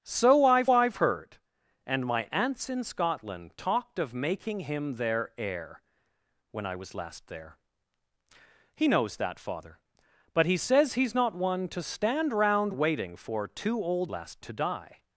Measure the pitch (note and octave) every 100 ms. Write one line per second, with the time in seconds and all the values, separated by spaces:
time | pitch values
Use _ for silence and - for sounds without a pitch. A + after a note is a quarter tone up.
0 | - - A#3+ D4 C4+ B3+ B3+ B3 A#3+ -
1 | D3 E2+ - - _ _ _ _ - C3
2 | B2 A#2 - D#3+ B3+ C4+ - B3+ A#3 -
3 | E3+ D#3 G#2+ F2+ E2 - F#3+ A3+ - -
4 | C#3 B2 C#3+ F#3+ - G#3 C3+ D3 D3 A#2
5 | A#2 A2+ A2+ - G#2 F2+ D#2 D#2 _ _
6 | _ _ _ _ _ G#2+ G2+ F#2 F#2+ G2
7 | E2+ - _ E2 D#2+ - _ _ _ _
8 | _ _ _ - - _ _ - D4+ F3
9 | G#2+ - F#2+ F2+ - E2+ E2 - _ _
10 | _ _ _ - D#3+ F3+ - C4 D4 -
11 | C4 B3+ A#3+ F3 F#3 F#3 F#3 F3+ E3 -
12 | G#3+ C#4+ D#4+ G#3+ G#3 G#3 G#3 C3 D#3 C#3+
13 | F2+ F2 - A2 G2+ - G#3+ A#3 F3 F3+
14 | F3 F2+ E2 - - A2 D#3+ C3+ D#2+ -
15 | _